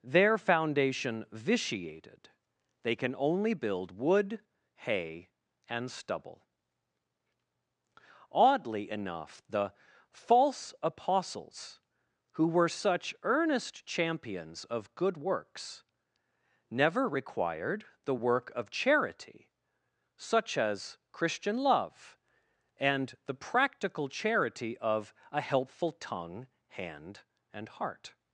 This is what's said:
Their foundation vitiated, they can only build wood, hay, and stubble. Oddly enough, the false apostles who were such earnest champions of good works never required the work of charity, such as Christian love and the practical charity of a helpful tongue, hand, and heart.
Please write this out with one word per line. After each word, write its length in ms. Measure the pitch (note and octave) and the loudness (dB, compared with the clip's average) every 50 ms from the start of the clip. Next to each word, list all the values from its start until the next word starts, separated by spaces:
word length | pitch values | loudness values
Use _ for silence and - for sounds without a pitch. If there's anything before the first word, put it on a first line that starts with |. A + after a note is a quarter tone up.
| - | -8
Their 340 | B2 C3+ F3 G3 G#3+ A3 | 4 6 6 6 6 4
foundation 880 | G#3+ - - F3 D#3+ D#3+ D#3 C#3+ C#3+ C#3 C3+ B2+ - - B2+ A2+ A2+ - _ | 2 4 4 4 4 4 2 4 4 4 4 2 0 -2 -4 -4 -4 -8 _
vitiated, 960 | A2 A2 A2 E3 A#3 A3+ - - B2 G2 F2 D#2+ D#2 D#2+ - - - - - - _ _ _ _ _ _ _ _ _ _ | -14 -6 0 2 2 2 2 -2 -4 -6 -6 -8 -10 -14 -18 -20 -20 -20 -20 -20 _ _ _ _ _ _ _ _ _ _
they 140 | - A#2 A#2 | -2 -2 0
can 180 | A2+ C3 B2 C3 | 0 0 -2 0
only 380 | - C3+ D3+ E3+ F#3+ G#3 A3+ A3+ | 0 0 2 2 2 2 0 0
build 380 | - - G#2 G2 F2+ F#2 F2+ | 0 0 -2 0 -2 -4 -6
wood, 480 | F2+ G2 B2 D#3+ F#3 G3+ G3+ G3 A3+ - _ _ _ _ _ _ _ | -8 -2 2 4 4 4 4 0 -6 -10 _ _ _ _ _ _ _
hay, 560 | _ - B2 A2 F#2+ E2 D#2+ D#2+ E2+ F2+ _ _ _ _ _ _ _ _ - | _ -4 -2 -2 -2 -2 -4 -8 -12 -14 _ _ _ _ _ _ _ _ -6
and 220 | A#2+ A#2 B2 B2+ | -6 -6 -6 -6
stubble. 500 | - - - - F#2+ D#2+ - E2+ E2+ - _ _ _ _ _ _ _ _ _ _ _ _ _ _ _ _ _ _ _ _ _ _ _ _ _ _ _ _ _ _ _ - - - - - - _ | -10 -12 -8 -6 -8 -6 -8 -14 -20 -20 _ _ _ _ _ _ _ _ _ _ _ _ _ _ _ _ _ _ _ _ _ _ _ _ _ _ _ _ _ _ _ -20 -20 -20 -20 -20 -20 _
Oddly 580 | - D#3 G#3+ C4 C#4 A#3+ D3 A#2+ A2 G#2 G#2 - | 4 6 6 8 6 4 0 -2 -4 -4 -4 -4
enough, 540 | G#2+ G#2 G2+ F#2 E2+ E2 D#2 - - - _ | -4 -4 -4 -4 -6 -6 -8 -12 -16 -20 _
the 260 | _ - G#2 G2+ G2 _ _ _ - - - _ _ | _ 0 0 0 0 _ _ _ -20 -20 -20 _ _
false 640 | _ - - - A#3 B3 C#4 D4 B3+ - - - - - | _ -20 2 4 6 6 6 4 2 -4 -12 -14 -10 -4
apostles 960 | - E3 - - - - F#3 F#3+ F3 - - G2+ D#2 - - - - - - _ _ _ _ _ _ _ _ _ _ _ | -4 -4 -4 -4 -4 0 0 0 0 -2 -10 -12 -12 -14 -18 -18 -18 -18 -20 _ _ _ _ _ _ _ _ _ _ _
who 160 | _ - D#3+ | _ 2 2
were 220 | E3+ D#3+ F3 E3+ E3 | 4 6 4 4 4
such 440 | - - - G#3 F3 F3 - - - _ | 0 0 2 2 2 2 -2 -8 -10 _
earnest 640 | - F#3 A#3+ D4+ E4+ D#4+ D4 A#3+ - - - - _ | -2 0 2 2 2 2 0 0 -2 -6 -14 -16 _
champions 800 | - - - E3+ E3 E3 - - A#2 F#2+ F2 D#2+ D#2+ E2 - - | -6 -2 -2 0 0 -2 -4 -4 -6 -6 -6 -8 -10 -14 -14 -8
of 300 | - A#2+ A#2 G2+ - _ | -4 -4 -6 -6 -8 _
good 220 | - E3+ G3 F3+ | -2 -2 -2 -2
works 680 | D#3 C#3 F#3+ F3 F#2 - _ _ - - - - - _ _ _ _ _ _ _ _ _ _ _ _ _ _ _ _ _ _ | -2 -4 -2 -4 -4 -4 _ _ -14 -14 -14 -16 -18 _ _ _ _ _ _ _ _ _ _ _ _ _ _ _ _ _ _
never 360 | A2 B2 C#3+ D#3+ E3 B3 C4+ | 2 2 2 4 4 2 0
required 800 | G#3+ C#3 C3+ - - - A2+ F2+ E2+ D#2+ D#2+ F2+ B2+ F3+ G#3+ - - _ _ _ | 0 -2 -4 -6 -4 -2 -2 0 0 -2 -4 -4 -6 -6 -6 -10 -18 _ _ _
the 100 | - C3 | -4 -4
work 380 | B2 A#2 B2 A#2+ B2 B2 - - | 0 2 2 2 2 0 -4 -8
of 140 | A#2+ A2 - | -8 -8 -6
charity, 800 | - - - B3+ D4+ D4 G3+ G2+ - - - - - - _ _ _ _ _ _ _ _ _ _ _ _ _ _ _ | -8 -2 2 2 2 2 2 -2 -8 -14 -20 -20 -20 -20 _ _ _ _ _ _ _ _ _ _ _ _ _ _ _
such 400 | _ - - - A3+ - - - | _ -4 2 2 2 2 2 0
as 400 | D3+ A2+ G#2+ G#2 F#2+ - - - _ _ _ | 0 2 2 0 -4 -6 -14 -16 _ _ _
Christian 460 | - - E3 D#3+ - - - G3+ G#3+ B3 | -6 -2 -2 -2 -2 -2 -2 -2 -2 2
love 580 | C4+ C#4 A#3 C#3 F#2+ D#2 _ - - - - _ _ _ _ _ _ _ _ _ _ _ _ _ | 4 4 4 4 2 -2 _ -18 -20 -20 -20 _ _ _ _ _ _ _ _ _ _ _ _ _
and 360 | C#3 C#3 C#3 C3+ C3+ B2+ - _ _ | 2 2 2 2 -2 -4 -6 _ _
the 80 | - C3+ | -10 -8
practical 720 | - - - - B3+ C#4 C4+ - _ - F#3 - - C#3+ C3+ | -8 -8 0 4 4 4 4 0 _ -6 -4 -2 -4 -6 -6
charity 680 | - - - G#3+ A#3 G#3 D3+ A#2 - - B2 A2+ A#2 - | -6 -4 -2 0 2 2 2 0 -2 -4 -6 -6 -6 -2
of 340 | A2 A2+ G#2+ A2 G#2 - _ _ - - | 0 0 0 0 -2 -6 _ _ -18 -6
a 120 | - D3 | -6 -4
helpful 500 | C3+ - C#3+ C3 C3 - - - F3 E3 | -2 2 0 0 0 0 -4 -4 -4 -4
tongue, 540 | - _ - - A#2 F#2 E2+ E2+ F2 G#2+ C3 _ _ _ _ _ | -4 _ -8 -8 -6 -6 -6 -8 -10 -10 -12 _ _ _ _ _
hand, 520 | - - F#2 E2+ D#2 D2 D2+ F2+ G#2 - _ _ _ _ _ _ | -10 -10 -10 -10 -10 -12 -14 -14 -16 -16 _ _ _ _ _ _
and 160 | - G#2 G#2+ - | -14 -12 -12 -12
heart. 460 | - - A3+ C#3+ - - - - - _ _ _ | -10 -8 -8 -8 -8 -10 -18 -20 -20 _ _ _